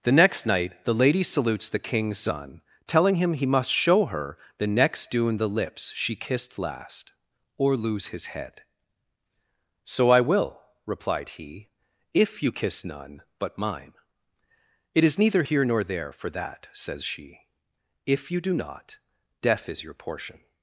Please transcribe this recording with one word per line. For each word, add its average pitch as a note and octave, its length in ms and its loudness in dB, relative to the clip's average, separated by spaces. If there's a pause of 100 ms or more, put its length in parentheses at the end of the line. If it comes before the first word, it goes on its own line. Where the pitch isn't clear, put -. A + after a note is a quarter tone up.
The B2 80 4
next D#3+ 360 6
night F2+ 380 0
the A#2 100 2
lady C#3+ 260 4
salutes A2+ 480 0
the - 160 -4
king's A2 320 -2
son, D2 440 -4 (260)
telling F#3 280 4
him F3 180 0
he C#3 120 -2
must C3 260 2
show F#3 340 4
her D2+ 320 -6 (200)
the G#2 100 0
next A#2+ 440 2
dune A#2 260 2
the G#2 120 0
lips G2+ 460 -4
she - 200 -4
kissed - 420 -6
last - 560 -8 (420)
or C3+ 220 2
lose A2 300 -4
his - 200 -8 (100)
head. C2+ 260 -12 (1200)
"So - 260 2
I B2 100 8
will," B2+ 400 0 (280)
replied F2+ 500 -4
he, D#2+ 320 -14 (460)
"if G#3 260 2
you C3+ 100 2
kiss - 320 -4
none D2 380 -12 (160)
but - 220 -6
mine." E2 340 -6 (1000)
"It D#3+ 80 6
is D#3 160 2
neither G3+ 240 4
here C#3+ 240 2
nor A#2 180 2
there F2 300 -4
for - 180 -6
that," E2 400 -8
says C#2+ 320 -10
she. - 440 -12 (580)
"If C#3 260 -2
you F3 80 -2
do F#3 140 -2
not, D#2 460 -6 (420)
death A#2 280 0
is E2 140 -8
your D#2 120 -16
portion." - 440 -12 (240)